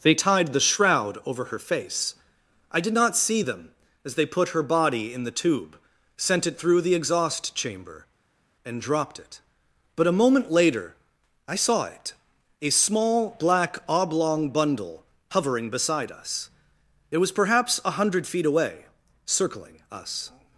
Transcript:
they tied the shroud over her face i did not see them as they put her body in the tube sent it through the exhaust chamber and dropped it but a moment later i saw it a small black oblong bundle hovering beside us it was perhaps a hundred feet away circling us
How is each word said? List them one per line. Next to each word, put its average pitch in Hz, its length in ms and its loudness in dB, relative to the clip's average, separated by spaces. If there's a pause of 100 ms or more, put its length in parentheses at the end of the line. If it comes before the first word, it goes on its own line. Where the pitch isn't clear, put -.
they 156 140 6
tied 180 380 0
the 135 60 2
shroud 127 640 2
over 127 200 -6
her 110 140 -10
face - 560 -6 (560)
i 165 80 0
did 208 140 -2
not 233 220 2
see 220 260 0
them 101 320 -6 (340)
as 127 100 -10
they 156 100 2
put 175 240 0
her 160 140 -2
body 127 500 0
in 127 100 -8
the 117 80 -6
tube 117 460 -2 (380)
sent 180 320 0
it 156 100 -6
through 175 240 2
the 175 140 2
exhaust 165 580 -2
chamber 92 520 -10 (600)
and 117 160 -8
dropped 139 360 -4
it - 220 -20 (560)
but 165 120 4
a 175 40 4
moment 233 400 4
later 147 440 2 (520)
i 160 80 -8
saw 202 300 0
it - 280 -14 (480)
a 147 80 -2
small 220 680 2
black 175 380 2 (100)
oblong 160 600 0
bundle 117 540 -2 (280)
hovering 123 380 -2
beside 127 400 -4
us - 400 -12 (600)
it 156 60 -2
was 190 140 0
perhaps 233 540 2
a 180 60 0
hundred 180 340 0
feet 175 200 -4
away 143 400 0 (400)
circling - 560 -4 (100)
us - 400 -12 (260)